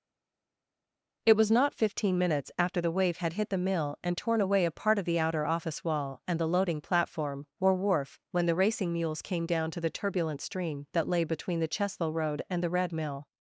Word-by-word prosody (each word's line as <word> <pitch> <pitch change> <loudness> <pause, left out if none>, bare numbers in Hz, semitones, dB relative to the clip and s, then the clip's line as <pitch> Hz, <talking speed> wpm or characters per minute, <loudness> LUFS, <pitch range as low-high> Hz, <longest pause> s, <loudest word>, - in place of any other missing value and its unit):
It 220 -1 +9
was 220 0 +4
not 265 +5 +4
fifteen 205 -3 +1
minutes 155 -6 0
after 175 0 +1
the 170 -1 0
wave 180 -1 +1
had 165 -1 -2
hit 210 0 -2
the 190 - 0
mill 175 -6 -1
and 175 0 -1
torn 230 +1 +1
away 195 -2 +3
a 170 - +2
part 215 +6 +2
of 200 - -1
the 170 -1 +1
outer 160 -1 +1
office 165 0 -2
wall 145 -5 -2
and 170 -2 -1
the 160 - +1
loading 175 -3 +1
platform, 150 -5 -1
or 190 0 +4
wharf, 185 -7 0
when 175 -1 +1
the 170 - +3
racing 190 -1 +1
mules 165 -2 -2
came 170 -2 -3
down 165 -2 -1
to 170 - -5
the 165 -1 0
turbulent 170 -7 -2
stream 155 -6 -5
that 165 -2 +1
lay 170 -2 +2
between 165 +2 -3
the 160 -1 0
Cheslow 175 -3 -2
road 155 -2 -1
and 180 -2 -2
the 170 - 0
Red 180 -1 0
Mill. 145 -3 -4
170 Hz, 215 wpm, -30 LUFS, 160-190 Hz, -, It